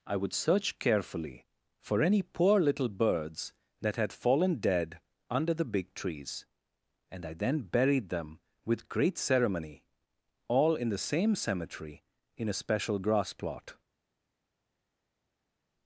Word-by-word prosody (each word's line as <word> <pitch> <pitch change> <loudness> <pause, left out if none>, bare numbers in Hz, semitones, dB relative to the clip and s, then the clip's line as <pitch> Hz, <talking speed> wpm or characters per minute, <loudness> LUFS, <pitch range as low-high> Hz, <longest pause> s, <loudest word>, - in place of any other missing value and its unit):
I - - -3
would 100 0 -2
search 195 +6 +2
carefully 85 - -1 0.3
for - - 0
any 195 +6 +5
poor 185 +3 +4
little 140 -6 +2
birds 85 -7 -1 0.3
that - - -1
had - - 0
fallen 165 +9 +3
dead 85 - 0 0.3
under 165 +2 +1
the 165 0 -1
big 95 - -3
trees, 75 -10 -6 0.7
and 95 -2 -10
I 80 - -7
then 135 - -1
buried 125 +1 +2
them 80 -3 -6 0.3
with 115 +1 -2
great 185 - +1
ceremony, 95 - 0 0.6
all 150 +7 +4
in 120 -6 -2
the 100 - -1
same 185 - +1
cemetery, 85 - -5 0.3
in 110 -2 -4
a - - -1
special 105 +1 -1
grass 105 0 +1
plot. - - -9
110 Hz, 130 wpm, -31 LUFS, -, 0.7 s, any